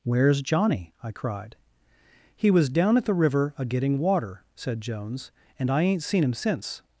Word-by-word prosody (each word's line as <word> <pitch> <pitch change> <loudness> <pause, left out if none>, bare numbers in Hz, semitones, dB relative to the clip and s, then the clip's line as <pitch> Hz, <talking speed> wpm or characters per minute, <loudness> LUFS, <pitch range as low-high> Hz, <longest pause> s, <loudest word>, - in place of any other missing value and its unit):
"Where's 135 +4 +3
Johnny?" 140 - 0
I 115 - -7
cried. 105 -1 -8 0.8
"He 215 - +2
was 170 -9 +4
down 190 - +4
at 250 - 0
the 210 - +1
river 145 -4 +2
a 135 - -3
getting 135 +3 0
water," 125 - -1
said 115 -3 -6
Jones, 115 +3 -8 0.3
"and 130 -1 -1
I 140 +4 +2
ain't 185 -1 +1
seen 180 +3 +1
him 125 -4 +1
since." 115 - -4
135 Hz, 180 wpm, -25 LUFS, 120-170 Hz, 0.8 s, was